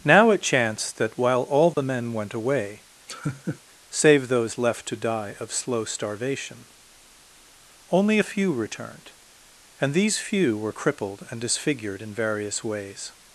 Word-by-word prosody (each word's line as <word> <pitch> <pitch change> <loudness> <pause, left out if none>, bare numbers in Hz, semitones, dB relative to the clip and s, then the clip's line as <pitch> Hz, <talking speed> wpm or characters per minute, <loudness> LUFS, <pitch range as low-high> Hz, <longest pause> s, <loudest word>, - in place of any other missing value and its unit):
Now 200 +9 +9
it 195 - +3
chanced 115 -7 +1
that 110 - -2
while 125 0 +3
all 145 +5 +5
the 150 -4 -2
men 125 -3 -3
went 105 -3 -6
away, 115 -3 -3 1.1
save 145 -5 +6
those 115 -4 0
left 120 -2 -1
to - - -4
die 110 -2 -4
of 110 - -10
slow 120 -3 -2
starvation, 115 +5 -6 1.2
only 210 +4 +4
a 200 - +6
few 195 -2 -1
returned, 110 -4 -8 0.7
and 140 +1 0
these 205 +2 +3
few 180 - +1
were 105 0 -5
crippled 105 -6 -4
and 120 -2 -10
disfigured 110 -4 -2
in 105 -1 -12
various 105 -1 -3
ways. 105 -3 -7
120 Hz, 145 wpm, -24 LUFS, 110-145 Hz, 1.2 s, Now